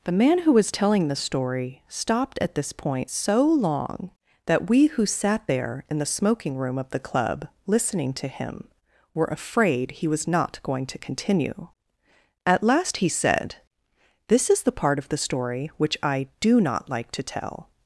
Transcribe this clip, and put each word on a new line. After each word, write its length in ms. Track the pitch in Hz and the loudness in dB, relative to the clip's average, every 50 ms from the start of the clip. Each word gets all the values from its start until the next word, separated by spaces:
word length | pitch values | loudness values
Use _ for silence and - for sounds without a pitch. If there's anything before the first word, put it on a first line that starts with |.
| _ | _
The 80 | - | 0
man 280 | 175 190 233 285 349 349 | 2 4 6 6 4 4
who 140 | 339 320 254 | 4 6 6
was 180 | 220 196 - | 6 6 4
telling 380 | - - 202 202 214 202 170 143 | 0 0 2 2 4 2 2 0
the 60 | 139 | -2
story 680 | - - - - 139 131 127 127 127 127 127 135 _ _ | -4 -4 -2 -2 -2 0 -2 -2 -2 -4 -6 -8 _ _
stopped 520 | _ - - - - 226 240 269 - - - | _ -10 -6 -2 -2 0 0 -2 -4 -4 -4
at 140 | - 170 _ | -4 -2 _
this 180 | 151 143 - - | -4 -6 -6 -10
point 380 | - - 151 135 127 131 - | -6 -4 -2 -2 -2 -4 -6
so 360 | - - - - 202 233 277 | -6 -4 -2 0 2 4 4
long 680 | 311 330 294 220 165 147 135 131 - - - - 175 _ _ _ _ _ _ _ | 4 4 4 2 0 0 -2 -4 -6 -8 -10 -12 -12 _ _ _ _ _ _ _
that 240 | - 165 - - 180 | 0 0 0 2 4
we 180 | 233 262 294 | 6 6 6
who 180 | 302 - - 214 | 4 4 0 0
sat 440 | - - - - 202 214 220 _ | 0 -2 -2 0 0 0 0 _
there 380 | - 139 127 123 117 113 139 - _ | -2 -2 0 -2 -4 -6 -8 -6 _
in 100 | 156 151 | -4 -2
the 60 | 143 | -2
smoking 500 | - - - 202 202 233 220 - 156 135 | -4 -2 0 2 2 0 0 -2 -6 -4
room 200 | 131 135 127 127 | -2 -4 -2 -2
of 140 | 135 131 _ | -4 -6 _
the 80 | - 131 | -6 -6
Club 500 | - - - 135 113 107 71 139 - - _ _ _ | -6 -2 -2 -2 0 0 -4 -6 -8 -14 _ _ _
listening 460 | - 202 233 - - - 180 135 131 135 | 0 0 0 0 0 -2 -2 -2 -4 -4
to 140 | - - 131 | -6 -8 -10
him 400 | - - - - - - - - _ _ _ _ _ _ _ _ _ | -8 -8 -8 -8 -8 -12 -14 -18 _ _ _ _ _ _ _ _ _
were 100 | 160 160 | -4 -2
afraid 680 | - - - - - - 233 226 180 131 123 127 - | -2 -4 -10 -10 -4 0 2 4 4 2 0 -2 -6
he 140 | - - - | -6 -4 -2
was 200 | 160 156 151 - | -2 -2 -2 -2
not 340 | 165 170 170 143 - - - | 0 0 0 0 -2 -6 -10
going 220 | - - 131 131 131 | -6 -6 -4 -4 -4
to 140 | 135 - - | -8 -10 -12
continue. 720 | - - 131 - - - 202 175 - - - - - - _ _ _ _ _ _ _ _ _ _ _ _ _ _ _ | -10 -8 -8 -6 0 0 2 2 0 -2 -6 -10 -16 -18 _ _ _ _ _ _ _ _ _ _ _ _ _ _ _
At 180 | 180 180 - | 2 2 4
last 360 | 208 220 262 330 370 - - - | 4 4 4 2 2 -2 -2 -2
he 100 | 196 156 | -2 0
said: 460 | - - - 123 80 - - - - - _ _ _ _ _ _ _ _ _ _ _ _ _ - | 0 0 2 2 2 2 -2 -6 -12 -16 _ _ _ _ _ _ _ _ _ _ _ _ _ 2
"This 220 | 214 254 - - | 2 2 4 2
is 140 | 403 - - | 2 2 2
the 140 | 254 - - | -2 -2 2
part 200 | - 143 143 143 | 0 0 0 0
of 100 | - - | -2 -4
the 80 | 151 | -4
story 540 | 147 - - - 131 123 123 123 127 147 156 _ - | -4 -4 -4 -4 -4 -4 -4 -4 -6 -6 -8 _ -2
which 180 | 156 151 - - | -2 -2 -2 -2
I 240 | - 147 139 135 135 - _ _ | -2 -2 -2 -2 -4 -6 _ _
do 200 | - 220 240 240 | 4 4 6 6
not 300 | 190 139 113 - - - | 4 2 0 -4 -4 -4
like 200 | 135 117 117 _ | -6 -6 -6 _
to 100 | - - | -10 -10
tell. 480 | 131 - - - - - - - - _ _ _ _ | -10 -8 -8 -8 -8 -8 -10 -12 -18 _ _ _ _